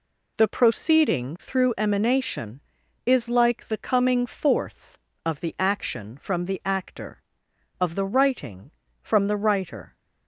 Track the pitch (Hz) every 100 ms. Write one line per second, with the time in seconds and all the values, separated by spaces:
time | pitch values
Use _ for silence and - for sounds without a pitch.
0 | _ _ _ - 220 - 233 - - 320
1 | 277 143 123 165 - 262 254 - 214 202
2 | 226 262 - - 107 135 _ _ _ _
3 | - 254 233 240 240 240 - 220 - 254
4 | 254 247 247 - 294 185 98 - - _
5 | _ _ 165 156 170 - 190 208 - 117
6 | 104 131 - 175 180 196 - 190 - -
7 | 92 - _ _ _ _ _ _ 180 175
8 | 196 240 277 254 127 92 117 _ _ _
9 | - 208 202 208 214 196 185 107 - _
10 | _ _